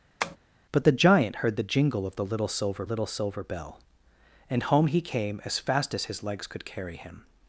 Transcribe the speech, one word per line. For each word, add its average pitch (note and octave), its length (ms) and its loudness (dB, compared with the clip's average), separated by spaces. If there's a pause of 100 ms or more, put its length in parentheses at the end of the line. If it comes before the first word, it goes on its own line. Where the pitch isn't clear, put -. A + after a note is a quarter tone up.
(680)
But C#3+ 140 2
the D#3 80 8
giant C#3 440 6
heard A2 200 0
the A2+ 60 -2
jingle A2+ 440 2
of F#2+ 100 -6
the G#2 80 -2
little G#2 240 -2
silver G2+ 360 -4
little G#2+ 240 -2
silver G#2 360 -4
bell, E2 400 -10 (680)
and B2 140 0
home D3 260 4
he E3 120 2
came G#2 420 -4
as - 160 -6
fast C3+ 360 -2
as G2+ 100 -4
his - 180 -10
legs G2+ 240 -6
could - 200 -12
carry F2+ 300 -10
him. E2+ 280 -16 (240)